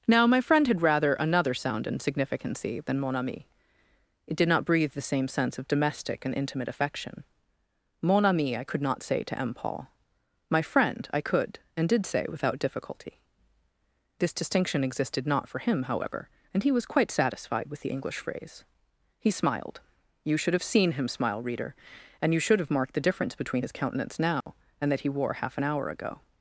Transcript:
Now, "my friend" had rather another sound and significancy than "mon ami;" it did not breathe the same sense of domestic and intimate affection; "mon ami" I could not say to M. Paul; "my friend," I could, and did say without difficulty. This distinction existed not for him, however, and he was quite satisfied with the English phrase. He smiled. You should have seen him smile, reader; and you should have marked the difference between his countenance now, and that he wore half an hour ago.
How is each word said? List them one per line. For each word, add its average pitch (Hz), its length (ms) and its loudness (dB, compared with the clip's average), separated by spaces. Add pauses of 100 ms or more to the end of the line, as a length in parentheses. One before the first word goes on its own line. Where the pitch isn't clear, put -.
Now, 233 200 8
"my 254 140 6
friend" 302 260 6
had 202 140 2
rather 151 320 6
another 156 400 2
sound 117 340 -2
and 139 140 -4
significancy - 800 -4
than 135 180 -2
"mon 131 160 -2
ami;" 127 320 -6 (760)
it - 120 -6
did 170 120 4
not 165 160 2
breathe 165 280 2
the 143 80 -6
same 135 260 -2
sense 131 320 -2
of 131 80 -10
domestic - 580 -2
and 135 80 -2
intimate 135 340 -4
affection; - 560 -6 (760)
"mon 196 240 4
ami" 151 320 2
I 123 60 -4
could 143 180 -4
not 139 220 -2
say - 200 -2
to - 160 -6
M. 127 140 -4
Paul; - 360 -6 (600)
"my 160 140 2
friend," - 480 2
I 151 100 0
could, - 380 -2 (180)
and 165 100 0
did 208 200 2
say - 200 -2
without 135 300 -2
difficulty. - 600 -6 (1000)
This 175 160 0
distinction 175 500 0
existed 131 440 -4
not 143 200 0
for - 120 -8
him, 170 240 0
however, - 460 -4 (240)
and 202 100 0
he 277 80 2
was 247 160 0
quite - 240 2
satisfied 127 580 0
with 143 120 -10
the - 100 -4
English - 260 -6
phrase. - 480 -10 (540)
He 214 120 2
smiled. - 500 -2 (420)
You 151 120 2
should 170 200 0
have 180 100 0
seen 185 280 4
him 127 180 -2
smile, 113 320 -2
reader; 123 340 -6 (460)
and 165 120 2
you 160 60 2
should 208 200 4
have 160 100 -4
marked 135 240 0
the 139 120 -2
difference - 300 -2
between - 280 -2
his 120 100 -6
countenance - 480 -4
now, 160 340 -2 (260)
and 143 120 0
that 139 100 0
he 143 80 -2
wore 139 240 -2
half - 240 -6
an 135 60 -2
hour 143 260 -2
ago. - 320 -8 (200)